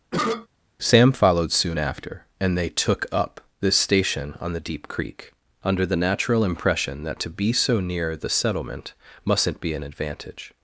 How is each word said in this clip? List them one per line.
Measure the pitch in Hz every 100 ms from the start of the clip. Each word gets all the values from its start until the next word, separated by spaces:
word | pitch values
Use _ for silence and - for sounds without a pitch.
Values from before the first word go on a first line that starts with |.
| _ - 220 226 - _ _ _
Sam | - 117 127
followed | 131 98 85 82
soon | - 87 80
after, | 76 78 - - _ _
and | 95 87
they | 85
"took | - - 101 -
up" | 101 - - _ _
this | 98 -
station | - 98 92 - 71 -
on | 87
the | 85
Deep | 78 78 -
Creek, | - - - - _ _ _
under | 95 95 92
the | 87
natural | 90 98 - 117 101
impression | 87 95 82 - 71
that | 78 -
to | 85
be | 85 101
so | 120 - 113
near | 90 87 82 80
"the | -
settlement" | - 113 92 67 69 - - - - -
mustn't | 101 90 78
be | 80
an | 76
advantage. | 73 - 76 73 - - - _